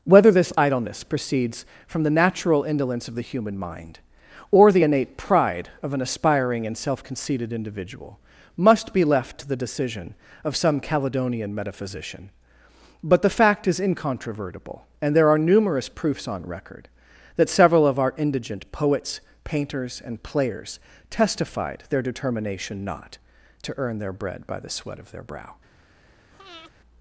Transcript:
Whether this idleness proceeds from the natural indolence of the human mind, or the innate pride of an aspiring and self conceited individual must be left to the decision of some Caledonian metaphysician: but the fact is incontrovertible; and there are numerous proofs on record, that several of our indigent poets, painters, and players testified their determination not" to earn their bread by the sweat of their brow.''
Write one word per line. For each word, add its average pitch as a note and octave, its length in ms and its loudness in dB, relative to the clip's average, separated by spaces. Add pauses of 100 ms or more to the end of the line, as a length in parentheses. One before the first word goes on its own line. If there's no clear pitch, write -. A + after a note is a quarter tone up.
Whether G3 280 10
this F3+ 260 4
idleness C3 460 0
proceeds B2+ 600 -4 (220)
from - 160 -4
the D3+ 80 0
natural D#3+ 540 2
indolence C3+ 440 -4
of A#2+ 60 -12
the A#2 80 -6
human G#2 380 -6
mind, E2+ 400 -10 (500)
or G3+ 220 10
the F3+ 120 4
innate C#3+ 360 2
pride A2+ 500 0 (160)
of C#3 80 -6
an C#3 80 -4
aspiring B2 680 0
and A2 120 -6
self C3+ 260 -6
conceited A#2+ 500 -6
individual G#2+ 680 -10 (360)
must G#3 380 4
be F#3 100 2
left C#3+ 360 0
to C#3 80 -16
the C#3 80 -2
decision A#2 580 -6 (300)
of C#3+ 120 -4
some D3+ 240 0
Caledonian B2+ 760 -4
metaphysician: G2 720 -10 (760)
but F3 200 4
the G3+ 60 4
fact G#3 380 2
is F3+ 120 0
incontrovertible; A#2+ 1080 -6 (140)
and D3 140 0
there D#3+ 140 6
are D3+ 100 6
numerous E3+ 500 2
proofs - 380 -4
on G2+ 180 -8
record, - 440 -14 (460)
that E3 140 4
several E3 380 6
of C3 100 2
our C3 220 0
indigent C3+ 520 -4
poets, - 480 -2 (260)
painters, C#3+ 600 -6
and A#2 160 -12
players - 580 -4 (300)
testified A#2 800 -4
their C3+ 140 0
determination G#2+ 800 -6
not" - 340 -10 (460)
to C3 140 -10
earn A#2+ 200 -4
their G2+ 160 -6
bread F#2 320 -8
by G2 140 -10
the - 100 -16
sweat - 300 -12
of F2+ 100 -20
their F2 140 -16
brow.'' - 320 -16 (1500)